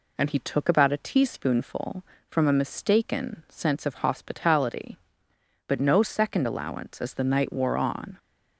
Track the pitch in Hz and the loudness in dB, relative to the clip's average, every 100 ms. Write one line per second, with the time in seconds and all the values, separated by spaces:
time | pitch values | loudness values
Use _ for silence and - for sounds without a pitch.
0 | _ - 147 135 - 151 - 165 139 147 | _ -4 -2 -2 -2 0 4 6 6 2
1 | - 269 269 - 135 120 - - - 185 | 0 2 2 0 0 0 -2 -8 -6 -8
2 | - - _ - 151 139 139 - - 214 | -12 -20 _ 2 2 2 -2 -4 2 2
3 | - 87 71 - - - 156 143 147 - | 2 -6 -6 -10 -18 -4 -2 -2 -4 -2
4 | 135 131 - - 170 156 127 - - - | -2 -2 -10 -2 0 2 0 -4 -12 -16
5 | _ _ _ _ _ _ - 131 139 170 | _ _ _ _ _ _ -4 0 4 4
6 | 220 - 214 185 123 110 76 - - - | 2 0 0 0 -2 -4 -6 -8 -10 -8
7 | - - 131 135 139 131 127 127 131 - | -8 -4 0 0 -2 -2 -2 0 -2 -4
8 | - 185 _ _ _ | -10 -16 _ _ _